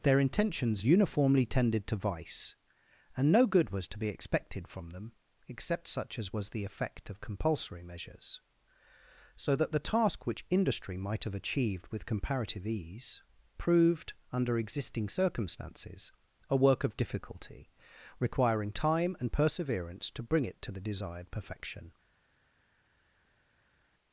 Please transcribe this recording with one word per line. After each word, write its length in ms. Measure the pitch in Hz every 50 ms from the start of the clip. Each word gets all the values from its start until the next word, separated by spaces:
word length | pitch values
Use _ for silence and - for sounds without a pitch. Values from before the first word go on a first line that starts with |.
| -
Their 160 | 143 135 135
intentions 640 | 139 135 - - 214 214 - - 123 117 110 98 98
uniformly 600 | 123 170 202 202 - - 147 143 135 135 135 123
tended 400 | - - 131 123 117 110 107 -
to 80 | - 113
vice, 600 | 98 - 104 87 82 80 - - - - - - _ _ _ _ _ _ _ _ _ _ _ -
and 160 | - 131 147
no 140 | 175 233 262
good 240 | 208 - 180 147 110
was 180 | 95 98 - -
to 100 | - 104
be 80 | 110
expected 600 | 107 95 - - - - 165 - _ - 98 90
from 220 | - - 95 87 82
them, 240 | 87 92 104 113 _ _ _ _ _ _ _
except 400 | - 120 - - - 170 170 _
such 300 | - - 131 - - -
as 160 | - 104 92
was 200 | - 107 101 -
the 120 | - 110 101
effect 460 | 95 - - 123 110 _ - _ -
of 100 | 95 -
compulsory 640 | - - 101 - - 160 156 135 - - 87 85 87
measures; 560 | 87 87 85 - - - - - - - - _ _ _ _ _ _ _ _ _ _ - _ - - - - - - _
so 220 | - - 147 139
that 160 | 135 160 - 165
the 120 | 147 -
task 400 | - - 233 226 196 - - -
which 200 | 123 110 - - -
industry 480 | 175 190 190 147 - - - - 90
might 280 | 92 98 98 110 110 -
have 100 | 107 95
achieved 540 | 98 - - - 139 127 110 95 87 - -
with 160 | - 107 -
comparative 600 | - 113 101 - - 135 131 113 - - 101 90
ease, 580 | 110 113 104 80 82 90 117 - - - - _ _ _ - _ _ _
proved, 560 | - - 175 175 170 165 165 170 160 - - - - _ -
under 260 | - 127 123 123 117
existing 520 | 117 113 107 - 143 139 - - 117 107 101
circumstances, 1040 | - - 190 180 - - 104 90 - - 80 78 - - - - - - - - _ _ _ _ _ _ _ _
a 60 | 139
work 300 | 131 131 135 135 - -
of 100 | 113 -
difficulty, 720 | - 117 - - 98 - - 98 - - - - - - _ _ _ - - - - - - - -
requiring 500 | 123 120 - - 127 117 113 110 104 104
time 460 | 104 - - 151 160 165 170 180 180
and 140 | - 123 117
perseverance 800 | - - 151 160 - - 165 135 120 92 85 85 87 101 - -
to 100 | _ -
bring 240 | 120 - 151 160 131
it 160 | 95 - _
to 80 | - -
the 120 | 95 95
desired 500 | 95 107 104 92 101 85 85 87 90 -
perfection. 600 | - 107 - - - - - - - 90 87 85 - _ _ _ _ _ _ _ _ _ _ _ _ _ _ _ _ _ _ _ _ _ _ _ _ _ _ _ _ _ _ _ _ _ _ _ _ _ _ _ _ _ _ _